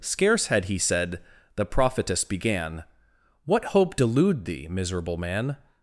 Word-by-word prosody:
Scarce 195 - +3
had 105 -4 +2
he 100 0 -3
said, 90 0 0 0.3
the 105 - -1
prophetess 110 -9 +1
began: 90 -4 -3 0.6
"What 220 - +2
hope 195 -8 +3
delude 135 - +3
thee, 80 -4 -8
miserable 90 -1 -4
man? 105 +11 -3
100 Hz, 135 wpm, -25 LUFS, 90-135 Hz, 0.6 s, Scarce